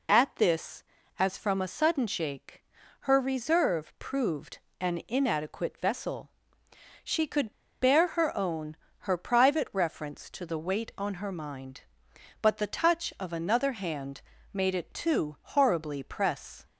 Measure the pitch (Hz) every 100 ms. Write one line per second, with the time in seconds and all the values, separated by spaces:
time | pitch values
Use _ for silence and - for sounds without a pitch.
0 | - 214 277 - 202 160 - - _ _
1 | _ - 190 - 214 196 185 - 311 330
2 | 226 - 151 139 - - _ _ - _
3 | - 269 254 262 226 339 269 165 - _
4 | - 277 233 151 - - _ _ 185 170
5 | - 254 262 156 151 - 170 _ 180 170
6 | 175 127 135 _ _ _ _ - - -
7 | - - 311 302 233 _ _ _ 254 294
8 | 349 - 320 - 190 160 156 156 _ _
9 | - 180 - 240 269 294 - 196 170 -
10 | 147 - - - 165 160 165 202 226 -
11 | 202 175 202 180 151 135 131 131 _ _
12 | _ - - - 214 - 208 - 330 330
13 | - - 180 165 170 240 277 220 185 147
14 | 139 139 - - - 190 190 185 - -
15 | 330 277 151 147 - - 269 170 151 143
16 | 131 - 196 135 - - -